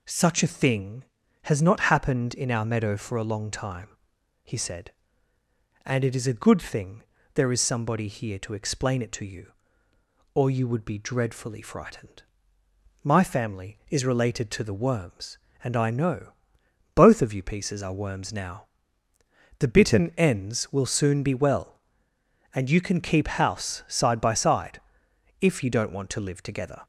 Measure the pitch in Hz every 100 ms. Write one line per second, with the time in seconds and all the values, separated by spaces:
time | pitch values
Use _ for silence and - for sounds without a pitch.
0 | - - 170 - 170 - 143 110 98 120
1 | - _ _ _ - 147 165 214 - 151
2 | - 127 120 - 127 117 110 117 107 101
3 | - 120 110 107 107 - 104 90 101 _
4 | _ _ _ _ - 120 - 87 - _
5 | _ _ _ _ _ _ _ _ - 135
6 | 131 127 127 117 226 202 - 113 92 107
7 | - _ _ - 131 123 - 120 117 113
8 | 107 - 113 95 - 101 - - 131 131
9 | 107 - 101 87 - _ _ _ _ _
10 | _ _ _ 151 135 127 123 120 107 104
11 | 107 123 117 - 120 104 - 101 73 -
12 | - - _ _ _ _ _ _ _ _
13 | 143 160 185 135 110 95 92 - _ 151
14 | 127 120 120 - 110 - 107 98 127 117
15 | 87 _ - - _ _ 123 120 113 120
16 | 180 113 - _ _ _ _ _ _ -
17 | 196 214 120 101 - 104 - 101 95 95
18 | 101 98 98 110 90 92 - _ _ _
19 | _ _ _ _ _ - 131 185 214 -
20 | 170 - 165 104 98 120 - 139 127 -
21 | 147 143 139 127 143 110 - _ _ _
22 | _ _ _ _ _ 139 131 175 - 180
23 | - 156 - - 139 95 - - - -
24 | 127 117 117 110 165 120 92 - _ _
25 | _ _ _ _ 190 - 127 120 107 95
26 | 98 - 95 87 - 104 87 64